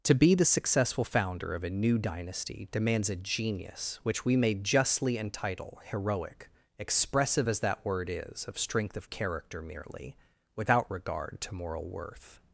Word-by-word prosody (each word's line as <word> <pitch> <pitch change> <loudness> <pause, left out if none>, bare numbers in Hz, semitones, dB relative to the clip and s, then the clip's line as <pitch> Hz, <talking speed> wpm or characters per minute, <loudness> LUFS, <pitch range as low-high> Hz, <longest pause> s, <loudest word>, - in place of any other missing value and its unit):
To 150 - +8
be 155 +7 +8
the 180 -2 +5
successful 130 -4 +4
founder 95 -7 -1
of 85 - -6
a 85 - -3
new 110 +5 +2
dynasty 90 -1 -6
demands 110 -1 +1
a 100 - -3
genius 100 +2 -4
which 110 - -2
we 125 0 +4
may 115 -4 +4
justly 125 +4 +3
entitle 100 -3 -6
heroic, 100 -1 -5 0.3
expressive 140 -1 +3
as 110 -2 0
that 100 -4 -1
word 95 -3 -2
is 90 - -7
of - - -11
strength 105 -4 -1
of - - -10
character - - -5
merely, 80 -1 -13 0.4
without - - +3
regard - - -7
to - - -6
moral 85 -3 -7
worth. - - -12
105 Hz, 160 wpm, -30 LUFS, 95-120 Hz, 0.4 s, To